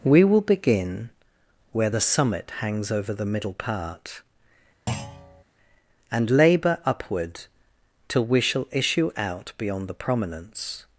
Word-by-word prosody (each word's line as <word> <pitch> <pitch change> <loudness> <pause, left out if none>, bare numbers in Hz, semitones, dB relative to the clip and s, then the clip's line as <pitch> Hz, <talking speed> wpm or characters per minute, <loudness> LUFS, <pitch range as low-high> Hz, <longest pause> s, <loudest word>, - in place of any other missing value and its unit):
We 150 +7 +9
will 210 +2 +6
begin 115 - +1 0.6
where 110 -1 +1
the 115 +1 -1
summit - - +2
hangs 105 -1 -4
over 105 0 -2
the 105 0 -5
middle 105 -1 -4
part, 90 -7 -8 1.9
and 115 0 0
labour 165 +5 +6
upward 85 -9 -3 0.7
till 120 -3 +1
we 125 +1 +4
shall 130 +2 +1
issue 160 +4 +1
out 100 -3 -6
beyond 100 -3 -5
the 90 - -9
prominence." 95 -10 -5
110 Hz, 120 wpm, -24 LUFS, 100-135 Hz, 1.9 s, We